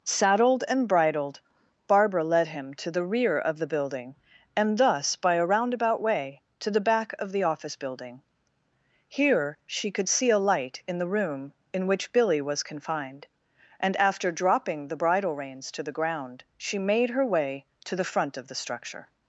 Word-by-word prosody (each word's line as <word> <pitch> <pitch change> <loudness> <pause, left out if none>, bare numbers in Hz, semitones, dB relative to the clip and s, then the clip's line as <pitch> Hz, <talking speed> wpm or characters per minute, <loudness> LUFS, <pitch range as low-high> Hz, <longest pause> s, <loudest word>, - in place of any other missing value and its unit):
Saddled 230 +5 +4
and 255 -1 +1
bridled 155 -6 +2 0.5
Barbara 200 -4 +5
led 165 +1 +3
him 140 -3 -10
to 170 - -7
the 175 +1 -1
rear 230 +7 +1
of 160 -1 -1
the 160 - -3
building 140 -4 -4 0.4
and 215 +1 +2
thus, 220 - +4
by 180 -2 +2
a 170 0 +2
roundabout 225 +3 +1
way, 140 -11 -2 0.2
to 215 - -3
the 215 +1 +2
back 225 +1 +1
of 205 -2 -6
the 200 -1 0
office 155 -2 -2
building. 130 -1 -10 0.8
Here 255 - +2
she 210 - -3
could 195 -1 -2
see 250 +4 +5
a 210 - +5
light 190 -10 0
in 180 -1 -4
the 175 0 -2
room 150 -9 -3 0.2
in 185 0 -2
which 195 0 -1
Billy 235 -11 +4
was 145 +1 -2
confined, 145 -2 -7 0.5
and 190 +1 0
after 195 -2 +2
dropping 175 - 0
the 160 - -7
bridle 170 +1 +1
reins 135 -2 -9
to 160 - -7
the 150 0 -9
ground 150 -6 -4
she 205 - -4
made 210 +5 +2
her 270 +2 +1
way 140 - -1 0.2
to - - -6
the 185 -1 -2
front 155 -9 -2
of 130 - -11
the - - -12
structure. - - -8
175 Hz, 180 wpm, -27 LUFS, 145-210 Hz, 0.8 s, Barbara